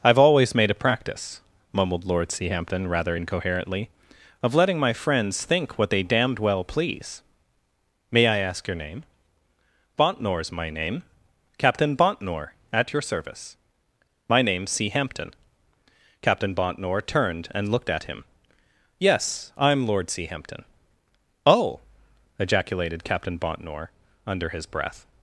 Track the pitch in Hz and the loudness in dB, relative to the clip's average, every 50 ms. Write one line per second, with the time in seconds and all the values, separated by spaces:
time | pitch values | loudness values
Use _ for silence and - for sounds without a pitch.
0 | - 123 120 131 139 151 151 139 127 - - 120 107 104 104 - - 131 120 - | 6 6 8 8 8 8 8 6 4 4 4 2 2 2 2 0 0 0 0 0
1 | - - - - - - - - _ _ _ _ _ _ - 98 95 92 90 85 | -4 -10 -10 -8 -12 -14 -16 -18 _ _ _ _ _ _ 0 0 0 0 0 -4
2 | 90 92 90 85 85 - - - 95 87 95 87 87 - 95 92 95 90 90 87 | -2 0 0 0 0 -2 -6 -6 -4 -4 -4 -4 -4 -4 -4 -4 -2 -2 -2 -2
3 | 87 87 85 85 87 - 98 87 - 92 90 90 - 95 92 98 113 - _ _ | -2 -2 -4 -4 -4 -4 -6 -4 -2 -2 -2 -2 -4 -4 -6 -6 -6 -8 _ _
4 | _ _ - _ - - _ _ - 120 123 160 180 196 180 156 139 120 113 - | _ _ -20 _ -20 -20 _ _ -4 2 4 4 4 4 2 0 0 0 0 0
5 | - 156 143 123 107 101 92 - - - 165 180 151 - - - 110 - 107 98 | 0 0 2 2 0 0 -4 -6 -2 -2 -2 -2 -2 -6 -2 -2 0 2 2 0
6 | 92 87 113 113 123 131 123 104 107 104 101 95 90 - - 147 170 160 - - | 2 2 2 2 2 2 0 0 0 0 0 0 -4 -4 -4 -2 -2 -2 -6 -10
7 | - - - - _ _ _ _ _ _ _ _ _ _ _ _ _ _ _ _ | -12 -16 -16 -18 _ _ _ _ _ _ _ _ _ _ _ _ _ _ _ _
8 | _ _ 117 117 120 113 107 101 98 92 90 - - - 90 85 76 76 85 131 | _ _ 4 4 4 6 4 2 0 -2 -4 -6 -6 -6 -6 -6 -8 -10 -12 -14
9 | 165 _ _ _ _ _ _ _ _ _ _ _ _ _ _ _ _ _ _ - | -16 _ _ _ _ _ _ _ _ _ _ _ _ _ _ _ _ _ _ 2
10 | 147 175 - - 120 101 92 82 80 - 90 85 82 80 78 78 80 80 107 175 | 2 2 2 -2 -2 -2 -2 -2 -4 -6 -6 -6 -6 -6 -4 -4 -4 -4 -4 -6
11 | - _ _ _ _ _ _ _ _ _ _ - - 131 - - 151 147 143 127 | -8 _ _ _ _ _ _ _ _ _ _ 2 2 2 4 4 0 -2 2 2
12 | 170 190 202 _ 101 92 85 78 76 - _ _ _ _ - 110 123 - - 147 | 2 2 2 _ -6 -6 -6 -6 -8 -10 _ _ _ _ -2 0 0 0 -2 -6
13 | - - 107 82 76 - - - - - - _ _ _ _ _ _ _ _ _ | -4 -2 -4 -6 -6 -8 -16 -16 -18 -18 -20 _ _ _ _ _ _ _ _ _
14 | _ _ _ _ _ - 113 127 127 107 92 90 98 - - - 110 101 - 143 | _ _ _ _ _ 2 4 4 4 4 0 -2 -4 -6 -4 -4 -4 -2 -2 -2
15 | 135 127 - - - - - _ _ _ _ _ _ _ _ _ _ _ _ _ | -4 -2 -6 -10 -10 -10 -14 _ _ _ _ _ _ _ _ _ _ _ _ _
16 | _ _ _ _ - 117 98 - - 98 92 95 92 90 85 - 95 90 92 104 | _ _ _ _ 2 2 2 2 0 -2 0 0 -2 -2 -2 -4 -4 -2 -2 -2
17 | - - - 156 127 95 82 82 82 - - 101 104 101 113 123 - - 82 73 | -4 -2 0 0 0 0 -2 -6 -10 -6 -6 -4 -2 0 -2 -2 0 -2 -4 -4
18 | - - 78 - - _ _ _ _ _ _ _ _ _ _ _ _ _ _ _ | -6 -8 -12 -14 -14 _ _ _ _ _ _ _ _ _ _ _ _ _ _ _
19 | 180 196 160 - - - - - - - _ - 139 143 147 139 127 110 104 98 | 2 4 4 2 0 -4 -8 -10 -12 -16 _ 2 2 4 4 2 2 0 0 0
20 | 87 - - - 85 82 90 82 - - - - - _ _ _ _ _ _ _ | -2 -4 -6 -8 -8 -8 -10 -12 -12 -14 -16 -18 -18 _ _ _ _ _ _ _
21 | _ _ _ _ _ _ _ _ _ 143 165 247 190 92 64 - - - - _ | _ _ _ _ _ _ _ _ _ 6 6 6 4 -2 -4 -8 -16 -20 -20 _
22 | _ _ _ _ _ _ _ - 101 90 107 95 90 - 98 90 87 82 82 82 | _ _ _ _ _ _ _ -4 0 4 4 2 2 2 -2 -2 -2 -2 -4 -6
23 | - - 101 87 - 95 87 85 85 82 80 - - 82 76 76 80 - _ _ | -4 -4 -4 -2 -2 -6 -6 -4 -4 -4 -4 -6 -8 -12 -10 -10 -12 -12 _ _
24 | _ _ _ _ _ 107 95 92 85 80 85 85 - _ - 78 - - - - | _ _ _ _ _ -6 -4 -4 -4 -6 -6 -8 -10 _ -6 -6 -6 -6 -8 -12
25 | - _ _ _ | -20 _ _ _